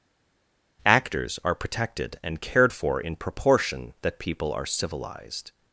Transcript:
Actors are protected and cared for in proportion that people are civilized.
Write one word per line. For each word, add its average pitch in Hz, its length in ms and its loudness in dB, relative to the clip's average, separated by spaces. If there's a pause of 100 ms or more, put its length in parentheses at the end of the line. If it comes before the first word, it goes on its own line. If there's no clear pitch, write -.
(840)
Actors 104 580 4
are 90 100 2
protected - 680 -6
and 80 180 -6
cared 127 320 4
for 67 300 -2
in 85 160 -6
proportion 71 840 0
that - 160 -2
people 78 360 -4
are 69 140 -6
civilized. - 840 -8 (220)